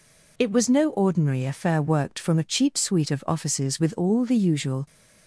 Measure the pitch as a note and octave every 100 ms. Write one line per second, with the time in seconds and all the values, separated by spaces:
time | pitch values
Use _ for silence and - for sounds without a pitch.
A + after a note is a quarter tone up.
0 | _ _ _ _ A#3+ A3+ A#3 C4 D#4 G3+
1 | F#3+ E3+ D3 C3 C3 - F3 D#3+ D3 D#3
2 | - - - E3 D#3 - C4+ - - F3+
3 | D3 C#3+ - E3 D3+ - C3+ C3+ D#3+ -
4 | F3+ A3+ A#3+ B3 F#3 D3 C#3+ C3 C#3+ _
5 | _ _